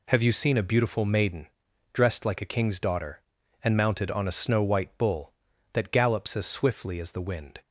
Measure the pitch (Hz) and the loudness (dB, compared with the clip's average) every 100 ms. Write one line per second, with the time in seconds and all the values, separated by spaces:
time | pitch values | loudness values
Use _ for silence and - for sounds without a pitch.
0 | - 123 117 110 147 127 95 113 113 - | 2 4 4 4 2 2 2 2 2 0
1 | 104 107 104 82 73 _ _ _ _ - | 0 2 0 -2 -16 _ _ _ _ 2
2 | 120 - 110 95 - - 113 98 101 87 | 2 2 -2 -6 -6 -2 -2 0 -2 -2
3 | 76 - _ _ _ _ 117 107 107 101 | -6 -14 _ _ _ _ 0 2 2 0
4 | 98 104 95 - - 110 101 101 92 _ | -4 -2 -2 -2 0 0 2 0 -2 _
5 | 113 82 71 _ _ _ _ - 98 123 | -2 -2 -8 _ _ _ _ -6 0 2
6 | 123 107 - 107 92 - 135 - 98 87 | 2 0 -4 -2 -2 0 0 -2 -8 -6
7 | 85 92 90 85 71 - _ | -6 -6 -6 -8 -10 -20 _